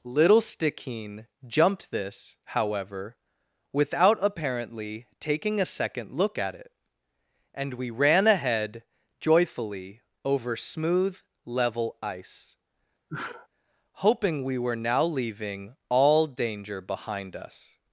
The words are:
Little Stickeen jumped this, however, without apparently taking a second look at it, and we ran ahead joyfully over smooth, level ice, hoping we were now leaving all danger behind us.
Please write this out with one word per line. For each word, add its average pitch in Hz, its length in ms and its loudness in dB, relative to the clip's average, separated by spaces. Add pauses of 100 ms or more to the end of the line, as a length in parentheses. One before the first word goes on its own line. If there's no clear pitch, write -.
Little 160 380 6
Stickeen 110 840 -6 (180)
jumped 170 460 2
this, 101 540 -6
however, 101 720 -4 (540)
without 156 480 4
apparently 120 840 -4 (140)
taking 202 420 -2
a 185 60 2
second - 480 -4
look 185 240 0
at 98 160 -4
it, - 180 -18 (840)
and 139 200 -6
we 123 160 -4
ran 147 360 4
ahead 117 580 0 (360)
joyfully 110 800 2 (240)
over 123 320 0
smooth, 180 640 0 (260)
level 120 580 -2
ice, - 540 -10 (1400)
hoping 180 500 2
we 131 160 -2
were 123 160 -2
now 120 280 0
leaving 107 720 -4 (140)
all 151 380 4
danger 104 540 -6
behind 98 540 -6
us. - 440 -16 (140)